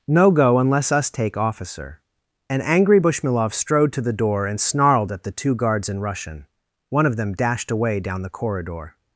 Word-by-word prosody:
"No 175 +6 +6
go 135 -7 +5
unless 140 +2 +1
us 145 -1 +2
take 110 -4 -5
officer." 95 -8 -6 0.5
An 135 0 -2
angry 195 +8 +5
Bushmilov 130 - +1
strode 150 +1 +1
to 135 - -4
the 120 -1 -3
door 105 -2 -1
and 105 +1 -5
snarled 135 -3 +3
at 95 - -11
the 100 - -8
two 135 +7 -2
guards 110 -4 -2
in 100 0 -6
Russian. 80 -8 -8 0.4
One 150 +3 +2
of 120 -6 -2
them 105 -4 -4
dashed 120 +1 -3
away 110 -3 -1
down 95 0 -7
the 95 - -8
corridor. 85 -8 -8
115 Hz, 190 wpm, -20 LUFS, 100-140 Hz, 0.5 s, No